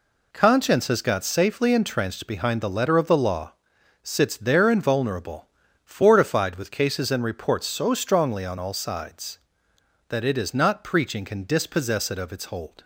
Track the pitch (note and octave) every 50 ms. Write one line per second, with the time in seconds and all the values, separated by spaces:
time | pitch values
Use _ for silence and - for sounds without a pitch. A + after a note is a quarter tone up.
0 | _ _ _ _ _ _ - - - G#3+ B3 C4+ - - F#3+ B2 - - B2 -
1 | - B2 G#2 F#2+ - - - E3+ F3+ G#3 G#3 - A#3+ A#3+ A#3+ A#3 G3+ - - A#2
2 | G2+ F#2 - - - - A2 F#2 - A#2+ A#2 A2+ A2 G2+ F#2 G#2+ B2 C#3 D#3+ E3
3 | D#3+ - F3+ D3 B2+ G#2+ F2+ D#2+ D#2 - _ _ _ _ _ _ _ _ _ _
4 | _ - - - D3+ - - - G#2 A#2 C3+ E3+ G3+ A3+ A#3 G3+ - C#3 C3+ C#3
5 | C3 A2 F#2 F2+ E2 E2 D#2+ - _ _ _ _ _ _ _ _ _ _ - -
6 | E3+ G#3 A3 G3+ D3+ - - A2 G2 F#2 F2+ F#2 G2 - - - C#3+ C#3+ - -
7 | C#3 - C3+ B2 A#2+ A2+ G#2+ - - - B2 F2+ - - - - C#3+ A3+ B3+ -
8 | - - G3 F3 D#3 C3 A2 G2 F#2 F#2 F2+ F#2 F2+ F#2+ G2 - - - G2 E2
9 | D#2 D#2 - - - - - _ _ _ _ _ _ _ _ _ _ _ _ _
10 | _ _ A#2+ A#2 A2 C3+ C#3 C3 G2+ - - B2+ D3+ F#3+ G#3 - - - - F3
11 | C3 - - A2 F#2+ - A2 G2 F#2+ - D3+ D#3+ - - - E3+ C3 A2+ A2+ G2+
12 | - - G2 F#2 F#2 F2+ G2+ - - - - F2+ D#2+ - _ - _